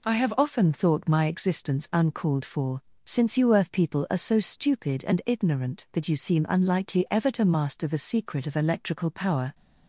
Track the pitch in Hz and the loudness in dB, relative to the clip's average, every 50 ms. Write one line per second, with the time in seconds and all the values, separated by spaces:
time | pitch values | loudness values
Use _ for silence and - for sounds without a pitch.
0 | _ 220 226 220 254 226 214 - 285 302 - 262 196 160 151 - - 175 156 151 | _ 0 0 2 0 0 2 0 0 0 2 2 2 2 2 2 2 2 2 2
1 | - - 156 156 156 156 165 - - 190 170 - - - 135 139 - - - 170 | 0 0 2 2 2 0 0 -2 -2 -2 -2 -2 -2 -2 -4 -4 -4 -2 0 2
2 | 165 160 - - - 160 139 135 127 - - 151 135 131 131 143 _ - - - | 2 2 0 -2 -2 0 0 -2 -4 -4 -6 -4 -4 -4 -6 -8 _ -16 -20 -14
3 | _ - - 247 233 220 - 254 254 240 220 202 185 - - 190 175 - - 147 | _ -2 0 2 2 2 2 2 4 4 4 4 2 2 0 0 0 2 0 -2
4 | 143 - - 175 - - 226 220 202 - - - - 285 277 - - 143 135 135 | -2 -2 -4 -4 0 0 0 0 2 0 -4 -2 0 -2 -2 0 -2 -4 -4 -2
5 | - - 170 175 - - 247 - - 165 147 131 127 127 - - - _ - 170 | 0 0 -2 0 0 -2 -2 0 0 0 0 0 -2 -4 -6 -8 -12 _ -6 -4
6 | 151 - 156 143 - - 180 156 156 - - 185 185 185 180 185 190 - - 180 | -2 -2 -2 -2 0 0 2 2 2 2 0 0 2 2 0 -2 -2 -2 -2 -2
7 | 180 - - 220 - 277 226 - 220 180 165 156 147 139 - - 170 151 156 147 | 0 0 -2 0 0 0 0 2 2 2 2 2 0 -2 -4 -4 -4 -4 -2 -2
8 | - - - 226 214 - - 143 127 147 143 156 151 160 165 - _ - 165 - | -2 -2 -2 -2 -4 -4 -6 -6 -6 -2 -2 0 0 0 -2 -2 _ -8 -6 -4
9 | 170 165 - - 180 196 160 131 127 143 - _ _ _ _ _ _ | -4 -6 -4 -2 -2 -2 0 0 -2 -4 -8 _ _ _ _ _ _